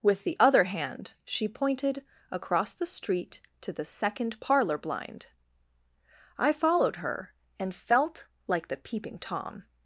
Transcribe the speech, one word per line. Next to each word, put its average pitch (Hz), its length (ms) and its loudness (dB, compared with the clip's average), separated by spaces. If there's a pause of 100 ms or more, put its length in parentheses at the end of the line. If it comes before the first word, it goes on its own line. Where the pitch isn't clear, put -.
With 202 220 4
the - 160 -2
other 254 260 8
hand 175 480 -6 (120)
she - 220 -2
pointed 277 560 -2 (280)
across 185 420 0
the - 120 -6
street - 560 -4 (200)
to - 100 -6
the 151 140 -6
second 220 540 -4
parlor 214 380 2
blind. - 500 -8 (1080)
I 269 140 4
followed 311 460 2
her, 170 360 -6 (260)
and 190 160 -4
felt - 500 2 (220)
like 175 200 -2
the - 100 -4
Peeping - 420 -8
Tom. - 460 -8 (200)